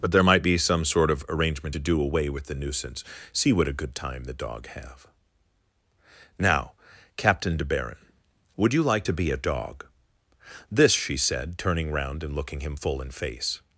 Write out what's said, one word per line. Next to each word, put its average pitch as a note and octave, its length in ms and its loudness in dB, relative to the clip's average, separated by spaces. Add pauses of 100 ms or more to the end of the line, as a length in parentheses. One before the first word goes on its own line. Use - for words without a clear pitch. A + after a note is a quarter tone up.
"But F2 100 0
there F#2+ 120 8
might F#2 200 6
be F2+ 140 4
some E2+ 260 2
sort D#2+ 280 4
of C#2+ 180 0
arrangement D#2 460 -2
to D2 60 -4
do D#2 220 2
away D2 280 0
with C#2 180 -8
the D2 80 -8
nuisance. C2+ 480 -8 (300)
See - 200 2
what E2+ 140 4
a C#2+ 60 -4
good C#2 220 -6
time C2 280 -8
the C#2 100 -10
dog A1+ 340 -10
have." C2 400 -16 (1300)
"Now, D#2 340 2 (440)
Captain F#2+ 400 2
De D2+ 80 0
Baron, C2+ 340 -4 (560)
would A#2 180 4
you D#3+ 80 4
like A2+ 240 2
to F#2 100 0
be E2 160 0
a C2+ 60 0
dog?" C2 500 -4 (840)
This C3 220 6
she - 240 -2
said C#2 420 -4
turning E2 320 -2
round C#2+ 320 -4
and D2 140 -6
looking C#2+ 240 -6
him D2 160 -6
full C#2 260 -4
in C2 120 -10
face. - 500 -8 (160)